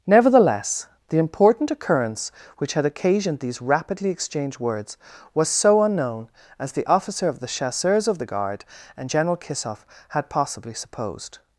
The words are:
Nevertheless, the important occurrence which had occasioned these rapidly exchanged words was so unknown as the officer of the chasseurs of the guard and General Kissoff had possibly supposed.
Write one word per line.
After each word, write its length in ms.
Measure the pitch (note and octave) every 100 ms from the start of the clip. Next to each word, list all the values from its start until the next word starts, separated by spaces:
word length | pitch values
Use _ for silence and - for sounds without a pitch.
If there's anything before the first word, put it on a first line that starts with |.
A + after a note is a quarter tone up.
| -
Nevertheless, 800 | G#3+ B3 B3+ F3 G#2 - - - _ _
the 80 | D#3+
important 520 | D#3+ - G3+ A3+ -
occurrence 600 | D#4 - D3+ A2+ A2 - - - -
which 160 | C#3+
had 120 | D#3+
occasioned 540 | C#3+ - F#3 G3+ G3 C#3+
these 220 | B2 A#2+
rapidly 480 | B2 D3 - G3 G3
exchanged 500 | F3 - D#3 C#3 C3
words 380 | A#2+ G#2+ G#2 - - - -
was 160 | D3+ D#3+
so 340 | - G#3+ G#3+
unknown 460 | G#3+ G3 B2+ A2+ A2+ _ - -
as 140 | C3
the 160 | - -
officer 420 | F3+ G3 - F3
of 120 | C3+
the 80 | B2+
chasseurs 600 | - B2+ - F3+ G#3 G#3+
of 100 | F3
the 80 |
guard 420 | A#2+ G2+ G2 G2+ - - -
and 140 | - C3
General 300 | D#3 E3+ E3+
Kissoff 480 | - C#3+ A2+ G#2+ _ - _
had 200 | D3+ -
possibly 440 | D3+ C#3 - A#2
supposed. 680 | G#2+ - - G#2+ D2+ - - _